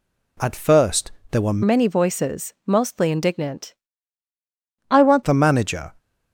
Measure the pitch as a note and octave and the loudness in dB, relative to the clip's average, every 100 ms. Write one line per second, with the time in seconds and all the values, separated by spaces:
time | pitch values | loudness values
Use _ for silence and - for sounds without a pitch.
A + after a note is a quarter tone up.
0 | _ _ _ - B2+ - - D#3 A2+ - | _ _ _ -8 -8 -4 4 4 4 -2
1 | - - - A#2 G#2+ G#2 G3+ B3 A3+ F3+ | -6 -20 -4 -2 0 0 0 2 0 0
2 | F3+ - C#3+ - - _ - G3 A#3+ - | -2 -2 -6 -6 -12 _ -2 -2 -2 -2
3 | E3+ D#3 F3 F3 C#3+ C3+ - _ _ _ | -2 0 -2 -4 -8 -10 -18 _ _ _
4 | _ _ _ _ _ _ _ _ _ C4+ | _ _ _ _ _ _ _ _ _ 4
5 | C#4 C#4+ - C#3 D3+ C3 G#2 E2+ C2 - | 6 4 2 2 2 2 -2 -8 -12 -20
6 | _ _ _ | _ _ _